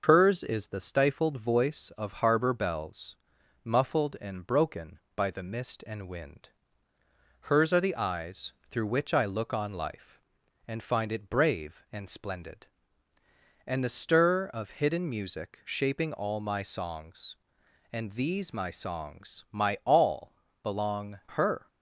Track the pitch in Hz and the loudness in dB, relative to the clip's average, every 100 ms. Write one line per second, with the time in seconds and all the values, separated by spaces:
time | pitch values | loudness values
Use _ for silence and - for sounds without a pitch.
0 | - 165 190 190 - 110 - 98 - - | 8 8 8 2 -2 -4 -4 -4 0 4
1 | 139 - 160 139 110 117 135 - - - | 2 2 -2 0 2 2 2 -2 -8 -6
2 | 104 - 113 113 123 123 95 80 80 - | -8 2 4 4 2 0 0 -2 -6 -12
3 | - - _ _ _ _ 117 120 123 160 | -16 -18 _ _ _ _ 2 2 4 0
4 | 147 - 101 95 90 131 160 95 80 - | 0 -4 -10 -10 0 2 2 -2 -12 -16
5 | _ - 98 95 90 117 127 - - 107 | _ -2 -2 -2 -6 -6 -6 -10 -8 -8
6 | 92 87 76 - - _ _ _ _ _ | -8 -8 -10 -16 -20 _ _ _ _ _
7 | _ _ _ _ - 147 156 175 190 - | _ _ _ _ 2 2 4 2 2 -2
8 | 101 87 82 98 - _ _ 120 107 123 | -2 -2 -6 -10 -12 _ _ -2 0 -2
9 | - 151 104 98 113 113 104 95 76 - | 2 0 2 -2 -2 -4 -4 -4 -6 -8
10 | - _ _ _ _ _ - 113 - 117 | -20 _ _ _ _ _ -10 -10 -2 -2
11 | 110 113 104 117 160 92 78 - _ 104 | 0 -6 -2 2 2 2 -6 -14 _ -10
12 | 98 - 101 92 80 - - _ _ _ | -6 -6 -6 -8 -10 -16 -20 _ _ _
13 | _ _ _ _ _ _ - 131 127 - | _ _ _ _ _ _ -4 -2 0 0
14 | - 165 170 185 190 113 107 - 147 170 | 4 6 6 4 -2 -8 -10 -2 0 0
15 | 175 113 95 - 92 - - - 139 139 | -2 -4 -4 -6 -8 -14 -8 -2 -2 0
16 | 160 - 104 107 104 101 98 - 87 80 | -4 -4 -4 -2 -2 -2 -2 -4 -4 -8
17 | 78 - - - _ _ _ _ _ 113 | -12 -14 -16 -16 _ _ _ _ _ -6
18 | 113 104 143 190 190 110 90 - 98 85 | -6 -2 -2 -2 -4 -4 -4 -4 -4 -4
19 | 76 82 - - - 104 104 101 120 147 | -8 -12 -8 -8 -6 0 2 2 4 6
20 | 123 73 - _ _ _ 107 101 104 104 | 6 0 -10 _ _ _ -4 -2 -2 -2
21 | 104 101 - - 196 - _ _ | -6 -14 -8 0 0 0 _ _